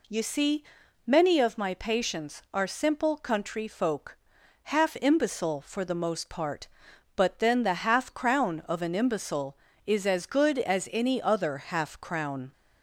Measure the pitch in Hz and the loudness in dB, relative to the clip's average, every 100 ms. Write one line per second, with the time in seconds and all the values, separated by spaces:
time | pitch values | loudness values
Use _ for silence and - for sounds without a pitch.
0 | _ 214 214 - 294 294 - - _ _ | _ -4 -2 0 0 0 -4 -20 _ _
1 | - 285 370 330 233 - 196 185 226 226 | 4 6 6 6 4 0 -4 -4 -2 -2
2 | 233 170 151 - _ 196 190 - 302 302 | -2 -6 -10 -14 _ -4 -4 0 -2 2
3 | 311 302 - 214 202 220 220 - 175 147 | 0 -2 -2 -2 -2 -8 -8 -2 -2 -2
4 | - - _ _ _ _ - 302 320 - | -8 -20 _ _ _ _ -2 0 0 2
5 | 262 320 208 - 165 147 - - 180 170 | 2 4 2 -2 -4 -4 -6 -6 -4 -2
6 | 170 160 - - 151 135 - _ - - | -2 -4 -8 -4 -4 -6 -12 _ -20 -20
7 | _ - 185 - 226 247 214 175 220 240 | _ 2 2 4 2 4 0 0 2 2
8 | - - 247 277 220 160 - 170 170 180 | 0 -2 0 2 0 -4 -4 -2 0 0
9 | 247 208 - 151 139 - _ _ - 208 | 0 -2 -4 -4 -6 -12 _ _ -2 0
10 | 196 185 - 269 302 269 180 190 - 220 | 2 0 0 2 2 2 0 -2 0 -2
11 | 247 262 180 214 165 139 - 170 151 - | 0 0 0 0 0 -4 -4 -4 -4 -8
12 | - 165 147 139 131 _ _ _ | -8 -6 -4 -6 -10 _ _ _